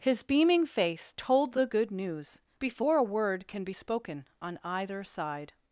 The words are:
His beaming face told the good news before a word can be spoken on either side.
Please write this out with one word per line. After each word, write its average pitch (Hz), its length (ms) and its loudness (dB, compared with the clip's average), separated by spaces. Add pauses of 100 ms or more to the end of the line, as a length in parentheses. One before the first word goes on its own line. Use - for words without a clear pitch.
His 262 220 2
beaming 330 420 6
face 170 500 -2
told 262 380 2
the 262 140 2
good 220 260 0
news 180 480 -6 (180)
before 277 380 0
a 277 80 4
word 202 440 -2
can 196 180 -8
be 190 80 -6
spoken 190 560 -6 (120)
on 175 220 -8
either 190 400 -6
side. 147 520 -8 (180)